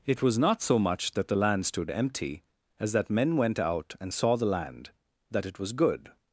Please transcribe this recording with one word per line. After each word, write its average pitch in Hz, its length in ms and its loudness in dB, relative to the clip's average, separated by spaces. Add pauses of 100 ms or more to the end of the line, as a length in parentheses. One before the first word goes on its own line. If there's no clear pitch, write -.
It 131 180 0
was 117 160 2
not 190 240 2
so 120 160 4
much 92 320 0
that 98 160 -2
the 104 80 0
land 101 320 2
stood 82 240 -4
empty 90 520 -4 (360)
as 110 160 -4
that 107 160 0
men 135 260 2
went 113 220 2
out 82 420 -4
and 92 140 -8
saw 120 240 2
the 117 80 -2
land, 78 460 -4 (380)
that 101 160 -2
it 95 140 -10
was 98 140 -6
good. 127 400 0 (200)